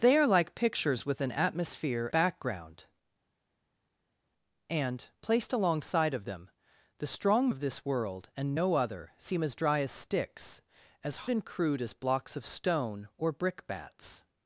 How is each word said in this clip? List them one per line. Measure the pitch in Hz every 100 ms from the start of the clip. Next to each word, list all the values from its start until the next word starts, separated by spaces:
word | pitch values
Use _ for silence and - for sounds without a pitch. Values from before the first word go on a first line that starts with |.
They | 240 302
are |
like | 285 185 170
pictures | - 233 - 156 127
with | 139 135
an | 131
atmosphere | 131 180 170 170 - 151 120 117
background; | 160 175 - 131 92 80 82 - _ _ _ _ _ _ _ _ _ _ _ _ _ _ _ _ _ -
and, | 165 131 123 - _
placed | - 233 -
alongside | 233 185 160 - 170 156
of | 131
them, | 101 90 87 _ _ _ _ _
the | 147
strong | - 196 220 269
of | 135
this | 139 -
world | 139 131 107 92 - -
and | 139
no | 143 185
other | 156 120 92 82 _
seem | - 175
as | 156
dry | - 156 147
as | 139
sticks, | - - 180 110 - - - _ _ - _
as | 151 - -
and | 226
crude | - - 160 139
as | 117
blocks | - 127 131 - 139
of |
stone | - - 180 165 120 101 104 _
or | 160
brickbats. | 147 185 - - 92 76 _ - - _ _